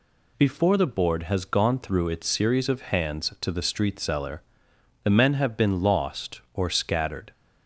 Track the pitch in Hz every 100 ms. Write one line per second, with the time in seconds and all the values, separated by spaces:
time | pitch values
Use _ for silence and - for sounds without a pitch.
0 | _ _ _ _ 139 - 175 196 165 -
1 | 87 82 80 95 87 104 110 131 - 92
2 | 85 82 - - 107 127 127 127 - 92
3 | 78 76 - - - 85 - - 104 -
4 | - 76 71 69 _ _ _ _ _ _
5 | 104 101 135 139 135 110 104 92 98 90
6 | 69 - - - _ - 90 - - 85
7 | 78 76 - _ _ _